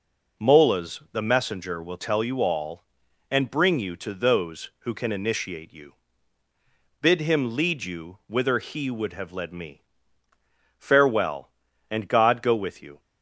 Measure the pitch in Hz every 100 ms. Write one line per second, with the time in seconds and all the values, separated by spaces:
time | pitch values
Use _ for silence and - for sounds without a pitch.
0 | _ _ _ _ 110 147 143 92 85 -
1 | _ 113 110 127 - 98 90 85 85 90
2 | - 107 117 131 98 80 76 85 _ _
3 | _ _ _ 139 131 139 185 156 95 87
4 | 113 95 120 113 85 80 - _ 120 110
5 | 120 101 107 110 - 82 82 76 71 _
6 | _ _ _ _ _ _ _ _ _ _
7 | 156 175 156 156 123 120 175 151 95 85
8 | 82 98 _ 113 127 120 - 156 135 117
9 | 104 92 90 90 85 87 80 69 _ _
10 | _ _ _ _ _ _ _ _ - 139
11 | 139 107 87 71 - _ _ _ _ 110
12 | 101 117 113 120 120 113 95 - 71 71
13 | _ _